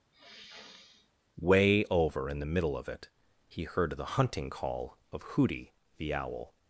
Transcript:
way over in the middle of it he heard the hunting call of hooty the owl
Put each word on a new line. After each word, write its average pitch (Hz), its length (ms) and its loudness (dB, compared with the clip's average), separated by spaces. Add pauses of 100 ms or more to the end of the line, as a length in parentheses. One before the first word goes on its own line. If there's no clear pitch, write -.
(1400)
way 98 520 6
over 76 380 2
in 73 100 -6
the 73 60 -4
middle 78 320 0
of - 100 -8
it - 220 -10 (360)
he - 180 -10
heard 76 340 -2
the 69 180 -8
hunting 80 340 0
call 62 480 -6 (140)
of 87 100 -10
hooty 76 520 -2 (240)
the 73 160 -4
owl 64 400 -8 (160)